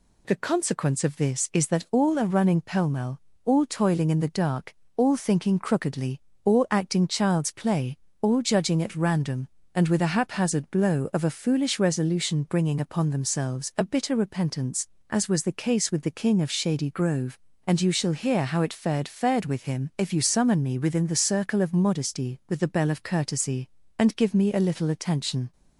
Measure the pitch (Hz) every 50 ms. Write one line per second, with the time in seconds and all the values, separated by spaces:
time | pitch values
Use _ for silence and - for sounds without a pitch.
0 | _ _ _ _ _ - 294 - - - 320 359 339 - 180 - - 147 135 -
1 | - 147 147 - 151 135 131 - - - - 170 156 - 175 165 - _ - 247
2 | 277 311 320 285 233 185 185 190 190 190 175 165 - - - 190 180 151 139 131
3 | 123 127 131 - - - - _ _ 233 262 285 302 - - - 220 190 175 160
4 | 160 156 160 156 160 156 _ 202 175 151 131 131 - - - _ - - _ -
5 | 247 269 277 254 - - 202 180 - 202 190 185 - - 220 - - 147 131 131
6 | 131 127 131 - - - - _ _ 208 214 240 262 - 208 196 190 - - 185
7 | 180 165 - - 208 196 180 165 151 - - - - 226 208 156 131 123 139 _
8 | - - _ _ - 214 226 262 240 - 220 190 165 - 170 160 165 - - 156
9 | 165 170 170 156 139 135 131 127 131 - _ - - - _ 180 175 160 170 170
10 | 175 165 165 220 247 - - 202 190 170 - 151 143 _ - 190 196 196 165 139
11 | 135 - - 156 165 160 - - - 247 262 269 277 254 - - 196 180 160 165
12 | 160 160 175 175 - - 165 151 143 - - 175 165 156 147 147 147 _ - 175
13 | 165 151 143 139 135 - - 151 135 131 127 131 143 - _ - 202 - - 269
14 | - - 269 226 208 - - 180 180 151 - 143 131 127 - - - _ - -
15 | _ _ - 208 - - 190 165 - 190 - - - 240 247 214 - - 185 156
16 | - 165 - - - 226 220 190 160 143 - - - 170 156 143 151 143 - -
17 | 175 170 156 135 127 127 - _ - - - _ _ - 180 170 180 185 170 -
18 | - 180 160 151 - 262 262 190 139 127 156 170 165 143 - - - 170 151 143
19 | 147 - - - - 247 262 247 196 139 139 127 - 139 131 127 135 156 _ -
20 | 196 180 180 160 139 - - 226 247 247 208 160 139 131 127 123 135 160 160 165
21 | 170 165 165 - - - 202 196 202 - - 202 190 165 175 175 185 202 190 151
22 | 135 - - - 131 123 127 - _ _ 175 151 180 156 - 170 156 151 156 -
23 | _ - 185 170 147 - 151 139 - 143 131 127 131 _ - - - - _ -
24 | 220 220 - - 226 202 - 196 196 202 202 196 190 180 165 - 170 156 156 _
25 | - 185 165 139 - - - 131 127 123 _ _ _ _ _